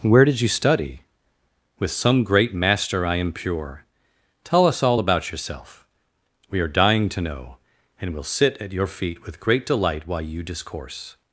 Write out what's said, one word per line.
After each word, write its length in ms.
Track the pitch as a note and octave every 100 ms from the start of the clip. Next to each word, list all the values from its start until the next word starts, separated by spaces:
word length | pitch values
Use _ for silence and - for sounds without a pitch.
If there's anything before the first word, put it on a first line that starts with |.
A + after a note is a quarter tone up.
"Where 240 | A2 A#2+
did 160 | C#3 B2+
you 60 | A#2
study? 560 | - C3+ D#3+ C#2+ C2+ _ _ _ _ _ _ _ _
With 140 | G2
some 320 | - A#2+ C3
great 320 | G2 G2+ A2+
master, 500 | F#2 F#2 G2+ - F#2+
I 120 | F2 F2
am 140 | F2+
pure. 540 | - F#2 E2 D2 C#2+ _ _ _ _ _ _
Tell 220 | - F3
us 160 | F3+ -
all 180 | B2+ A#2+
about 360 | F#2+ F2 -
yourself. 520 | D#2+ - D2 - - _ _ _ _ _ _ _
We 120 | F#2+
are 80 | E2
dying 400 | E2 G2 A2 G2+
to 120 | -
know, 360 | E2 C#2 B1+ - _ _ _ _
and 140 | F#2
will 80 | D2+
sit 340 | D#2 - C#3 -
at 100 | G2+
your 160 | F#2 F#2+
feet 380 | - F2 E2+
with 160 | - -
great 240 | - B2+
delight 420 | B2+ B2+ F2+ D#2 E2
while 140 | E2+
you 200 | D#2 E2
discourse." 760 | E2+ E2 - D#2+ C2 - - - _